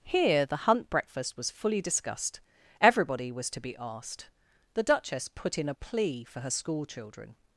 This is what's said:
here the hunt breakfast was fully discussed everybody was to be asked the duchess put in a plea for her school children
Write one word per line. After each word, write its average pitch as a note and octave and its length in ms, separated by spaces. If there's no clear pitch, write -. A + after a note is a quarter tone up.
here F3+ 420
the D3 120
hunt A#3 220
breakfast - 480
was - 140
fully G#3+ 300
discussed - 580
everybody C3+ 520
was B2 180
to B2 100
be B2+ 180
asked A2+ 520
the A3+ 100
duchess - 460
put - 280
in D3 120
a C#3 40
plea C#3 540
for - 160
her B2+ 100
school D3+ 340
children G#2+ 500